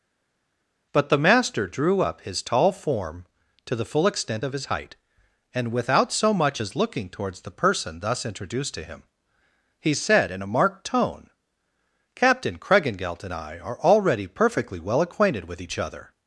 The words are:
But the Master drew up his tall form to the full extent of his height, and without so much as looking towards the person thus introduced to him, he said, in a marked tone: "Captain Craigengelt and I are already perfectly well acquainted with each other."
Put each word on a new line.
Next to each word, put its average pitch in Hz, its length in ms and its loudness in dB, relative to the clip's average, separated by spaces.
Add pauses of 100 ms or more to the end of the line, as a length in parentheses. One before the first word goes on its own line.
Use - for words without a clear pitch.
(920)
But 143 180 2
the 147 100 4
Master 165 480 4
drew 175 340 0
up 107 220 -2
his 95 200 -8
tall 135 300 2
form 90 540 -4 (400)
to 131 100 -2
the 110 100 -4
full 156 220 0
extent 123 380 -4
of 135 100 -4
his 135 140 -8
height, 78 300 -6 (560)
and 120 200 -2
without 135 400 2
so 214 200 2
much 151 280 0
as 104 160 -6
looking 135 340 -2
towards 98 340 -8
the - 100 -14
person 92 480 -2
thus 110 240 -2
introduced 117 500 -6
to 78 100 -8
him, 76 180 -14 (760)
he 151 160 2
said, 143 380 2
in 98 100 -8
a 101 100 -6
marked 185 300 2
tone: 170 480 -2 (840)
"Captain 247 420 0
Craigengelt 113 640 0
and 92 100 -8
I 82 260 -10
are 95 200 -8
already 160 480 4
perfectly 120 540 -2
well 110 200 0
acquainted 170 440 0
with 85 160 -10
each 85 180 -8
other." 76 360 -8 (120)